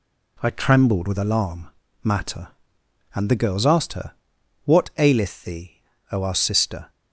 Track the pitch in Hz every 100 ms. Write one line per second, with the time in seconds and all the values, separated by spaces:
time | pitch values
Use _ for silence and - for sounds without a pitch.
0 | _ _ _ _ 117 - - 131 131 98
1 | 92 98 101 110 95 87 82 _ _ _
2 | 110 101 - - - _ _ _ _ _
3 | _ 101 104 107 110 92 127 170 - -
4 | - _ _ _ _ _ - 170 - -
5 | 147 123 98 - - 85 90 _ _ _
6 | _ 101 95 92 - 98 - 85 85 _
7 | _